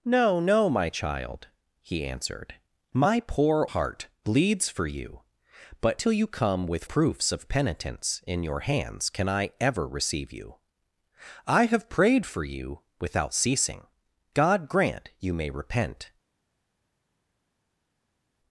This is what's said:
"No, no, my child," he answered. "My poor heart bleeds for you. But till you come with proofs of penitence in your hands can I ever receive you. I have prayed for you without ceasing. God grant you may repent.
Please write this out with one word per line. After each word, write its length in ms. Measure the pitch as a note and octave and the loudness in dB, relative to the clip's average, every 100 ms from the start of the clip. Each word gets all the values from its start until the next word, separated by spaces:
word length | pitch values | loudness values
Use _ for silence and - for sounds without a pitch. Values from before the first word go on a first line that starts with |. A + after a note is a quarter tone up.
"No, 360 | A#3+ B3 A3+ F3 | 2 4 4 4
no, 300 | F3 G#3+ G3+ | 4 4 4
my 200 | A2 E2+ | 2 0
child," 580 | - D#2 C#2+ B1 A#1 - _ _ _ | -2 -2 -2 -6 -10 -14 _ _ _
he 260 | - E2+ | -6 -4
answered. 500 | C#2 B1+ - - - - _ _ _ | -2 -4 -6 -8 -14 -18 _ _ _
"My 260 | B2+ F3 A#3 | 2 4 2
poor 460 | - - D3+ D#3 | -2 0 2 2
heart 440 | - F2+ C#2 - - _ | 0 -2 -2 -6 -18 _
bleeds 440 | G#2 A#2 F#3+ G#3 - | 0 2 2 0 -2
for 180 | - D#2 | -4 -4
you. 360 | C#2+ A#1+ - _ _ _ - - - | -4 -10 -14 _ _ _ -20 -20 -2
But 220 | A2+ - | 0 2
till 140 | A3+ | 0
you 140 | G#3+ G#3+ | 2 0
come 400 | - G#2+ F#2 F2+ | 0 0 2 0
with 180 | E2+ | -4
proofs 480 | - D3 D#3 - - | -2 0 2 0 -4
of 160 | E2+ - | -4 -2
penitence 760 | C3+ C3+ D#2+ - A#1 - - - | 0 0 -2 -8 -6 -8 -8 -4
in 160 | F2 | -2
your 180 | E2 D2 | -2 -4
hands 480 | - C#3+ A#2+ G#2 - | -2 -2 -4 -6 -6
can 180 | - F#2+ | -2 -2
I 240 | G2 G2+ _ | 0 -2 _
ever 280 | B2+ A2 C2+ | -2 -2 -6
receive 440 | C#2 - D2 C2+ | -4 -4 -4 -8
you. 240 | A1+ G#1 - _ _ _ _ _ _ - - - | -12 -14 -18 _ _ _ _ _ _ -20 -14 0
I 180 | D#3+ A#3 | 2 4
have 240 | A3+ - | 2 0
prayed 360 | - G3+ C4 F3+ | 4 6 4 0
for 180 | - | -6
you 380 | C#2+ C2+ C2 D2 _ _ | -6 -6 -8 -10 _ _
without 340 | F2 F#2 D2+ | -2 0 0
ceasing. 540 | - A#2+ C3+ - - - _ _ _ _ | 0 0 0 -2 -6 -18 _ _ _ _
God 340 | - D#3+ G3+ C#3+ | 2 4 4 2
grant 420 | F#3+ D3 G#1+ - _ | 0 0 -2 -14 _
you 140 | F#2 | -4
may 160 | E2+ D2 | -2 -2
repent. 640 | C2+ - B2 E2+ - - _ _ _ _ _ _ _ _ _ _ _ _ _ _ _ _ _ _ _ _ _ _ _ _ | -6 -4 -2 -2 -6 -18 _ _ _ _ _ _ _ _ _ _ _ _ _ _ _ _ _ _ _ _ _ _ _ _